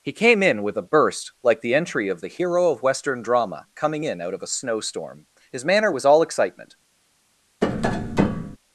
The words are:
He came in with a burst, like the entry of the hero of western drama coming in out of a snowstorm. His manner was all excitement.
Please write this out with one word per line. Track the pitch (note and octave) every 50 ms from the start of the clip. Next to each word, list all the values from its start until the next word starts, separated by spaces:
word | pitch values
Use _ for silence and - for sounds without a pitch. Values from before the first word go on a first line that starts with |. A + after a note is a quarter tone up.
He | _ C#3+ -
came | - G3+ A#3 A#3 G3+
in | G3 F3 B2 G#2 G2+
with | G#2 G2+
a | G#2+ F2+
burst, | - D3+ D#3 B2+ G2+ - - - - _ _ -
like | B2 A2+ -
the | - A#2 B2
entry | D3 F3 - - C#3 G#2 F#2+
of | F#2 E2+
the | F#2
hero | F2 - - F3 F3+ F3 F3 F3+ E3+
of | C#3+ A2+
western | B2 C3 C3 - - D3 C3 B2
drama | G#2+ A2+ A#2+ A#2+ A#2 G2 D#2+ D2 - _ _
coming | - D#3 D3+ D#3 D3+ D#3
in | C#3 G2+ F2
out | E2+ F2+ F#2+
of | F2
a | F2
snowstorm. | - - - - B2 A2+ A2 G#2 - - F#2 D#2+ C2+ C2 D2+ D#2 _ _ _ _ _
His | - B2+ B2
manner | E3 F#3+ G#3+ A3 G#3
was | D#3 B2+ A#2+
all | C#3 D3 D#3+
excitement. | E3 D#3 - - A2 F#2 - - A1+ _ - _ _ _ _ _ _ _ _ _ _ _ _ _ _ _ _ _ - - - - - - - - - - - - - - - - - - - _ _ _